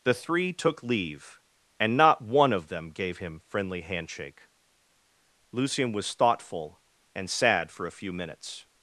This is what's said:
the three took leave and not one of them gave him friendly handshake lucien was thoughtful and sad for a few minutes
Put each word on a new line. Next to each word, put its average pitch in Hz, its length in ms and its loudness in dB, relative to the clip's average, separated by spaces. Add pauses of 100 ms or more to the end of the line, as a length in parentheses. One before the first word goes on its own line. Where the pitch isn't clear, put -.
the 123 100 4
three 180 380 -2
took 165 300 0
leave 92 580 -4 (400)
and 110 160 4
not 156 260 6
one 127 320 4
of 85 160 -2
them 82 200 -8
gave 90 300 -6
him 80 300 -10
friendly 95 340 -4
handshake 82 640 -10 (1080)
lucien 127 400 -2
was 104 220 -4
thoughtful 95 640 0 (360)
and 95 140 -8
sad 95 420 2
for - 140 -10
a 82 60 -6
few 95 220 -10
minutes - 520 -12 (180)